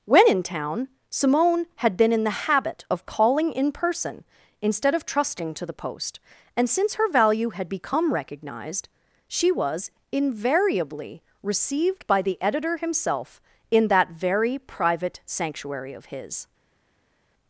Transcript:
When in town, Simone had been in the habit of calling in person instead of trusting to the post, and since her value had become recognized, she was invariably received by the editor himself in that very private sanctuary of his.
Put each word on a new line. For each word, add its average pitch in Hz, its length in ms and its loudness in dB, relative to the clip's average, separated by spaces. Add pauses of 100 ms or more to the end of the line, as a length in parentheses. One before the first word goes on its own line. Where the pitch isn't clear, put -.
When 311 240 8
in 185 140 2
town, 170 440 -4 (240)
Simone 330 560 2 (100)
had 202 200 0
been 226 160 4
in 220 100 2
the 208 240 -2
habit 277 420 -2
of - 180 -4
calling 277 440 2
in 277 220 0
person - 500 -4 (380)
instead 214 340 0
of 330 100 -4
trusting 170 500 -4
to 175 120 -6
the 165 60 -10
post, - 480 -10 (340)
and 247 140 2
since 403 260 0
her 427 160 0
value 226 380 4
had 175 200 -6
become 277 440 -2
recognized, 143 760 -8 (400)
she - 240 0
was 175 400 -2 (220)
invariably 220 1080 0 (220)
received 285 640 -2
by 196 160 4
the 185 180 -2
editor 294 380 -2
himself 196 680 -4 (300)
in 226 160 4
that 190 240 4
very 202 480 0
private 170 680 -2
sanctuary 143 680 -6
of 107 140 -16
his. 117 400 -12 (1040)